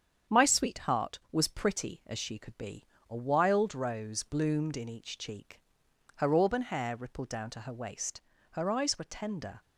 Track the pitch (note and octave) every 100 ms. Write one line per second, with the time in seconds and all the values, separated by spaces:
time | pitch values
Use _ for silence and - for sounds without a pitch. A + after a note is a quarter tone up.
0 | _ _ _ A3 C#4 - C4 - - A#2+
1 | - - _ D#3+ D#3 - G#3 - - -
2 | - A2+ - G#2+ - - G#2 G#2 _ _
3 | _ A#2 B2 D3 F3+ G3+ G#3+ C3 B2+ A2+
4 | A2 A2 - D3 D#3 D3+ D#3 C3+ A#2 A2+
5 | - - - G#2 - - _ _ _ _
6 | _ - C#3+ D#3 G3 B3 B3 D3+ A#2+ A#2
7 | B2 - B2+ A2+ A2 A#2+ - A#2 A2+ -
8 | - - _ _ _ - F3 A#3 C#4+ -
9 | D#3+ - G#3+ F#3+ G2+ A2 _